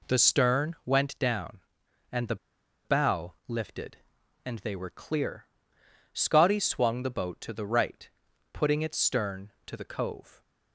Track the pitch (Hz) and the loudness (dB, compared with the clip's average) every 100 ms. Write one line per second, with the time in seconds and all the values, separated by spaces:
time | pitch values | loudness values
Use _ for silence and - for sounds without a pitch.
0 | - 127 - - 123 131 156 170 - 135 | 0 4 4 6 4 4 0 -6 2 2
1 | 139 - 127 110 85 - _ _ _ _ | 2 0 0 0 -4 -12 _ _ _ _
2 | _ 123 117 110 _ _ _ _ _ 143 | _ -4 -2 -4 _ _ _ _ _ 2
3 | 139 90 87 - - 117 117 - 90 - | 2 0 -4 -14 -6 -6 -6 -8 -10 -12
4 | _ _ _ _ 127 113 110 95 90 - | _ _ _ _ -8 -6 -6 -6 -8 -10
5 | - 156 120 120 _ _ _ _ _ _ | -4 -2 -2 -6 _ _ _ _ _ _
6 | _ - - 156 180 208 - - 120 120 | _ -6 4 6 6 2 -2 2 2 2
7 | 127 123 92 - - 107 101 117 101 - | -4 -2 -4 -6 -10 -6 0 2 0 -4
8 | - _ _ _ _ - 147 147 156 - | -20 _ _ _ _ -2 0 0 -2 -2
9 | - 123 104 95 101 _ - 104 101 - | 0 0 -2 -6 -12 _ -14 -12 -8 -4
10 | 113 60 - - _ _ _ | -4 -6 -16 -20 _ _ _